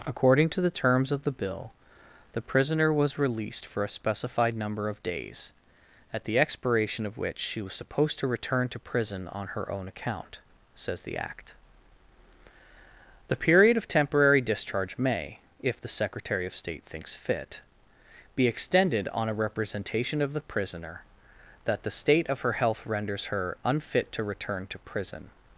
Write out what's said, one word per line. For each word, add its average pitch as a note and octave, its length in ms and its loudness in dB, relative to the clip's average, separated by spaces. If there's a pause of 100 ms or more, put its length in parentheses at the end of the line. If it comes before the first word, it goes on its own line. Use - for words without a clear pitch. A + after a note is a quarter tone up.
According C3+ 420 6
to F#3 120 -2
the F3 100 2
terms C3 400 4
of C#3 120 -2
the D3 80 0
bill F#2 420 -6 (600)
the A#2 80 -2
prisoner D#3 520 2
was D3 260 2
released A2+ 460 -2
for - 180 -4
a G#2 60 -2
specified A#2 640 0
number G#2+ 320 -4
of G#2+ 160 -6
days, C2+ 480 -6 (640)
at A2 100 -4
the A2 160 2
expiration A#2 680 2
of G#2+ 120 -6
which F2+ 200 -4
she - 240 -6
was F#2+ 120 -8
supposed - 460 -2
to C#3 80 -2
return B2+ 420 0
to A#2+ 100 -8
prison G2+ 540 -4
on G2 140 -6
her - 220 -6
own F#2+ 180 -6
account. - 520 -8 (340)
Says - 280 -6
the - 160 -6
Act: - 360 -10 (1700)
"The C3 80 2
period G3+ 420 6
of - 120 -4
temporary C#3+ 520 6
discharge G2+ 560 -2
may, F#2+ 440 -2 (180)
if B2+ 220 -2
the - 80 -6
Secretary G2 580 -2
of - 80 -8
State - 340 -6
thinks - 240 -10
fit, - 480 -4 (760)
be B2+ 100 4
extended B2+ 600 2
on A2 180 -2
a A2 60 -2
representation A2 880 -2
of C#3+ 120 -2
the D3+ 80 -2
prisoner F2+ 640 -6 (640)
that G#2+ 180 0
the G#2 80 0
state D#3 380 4
of C#3 140 -2
her A#2+ 100 2
health A2+ 340 0
renders G#2 380 -2
her F#2 400 -4
unfit C3+ 480 0
to A2+ 100 -4
return G2+ 440 -4
to - 120 -12
prison. - 520 -6 (260)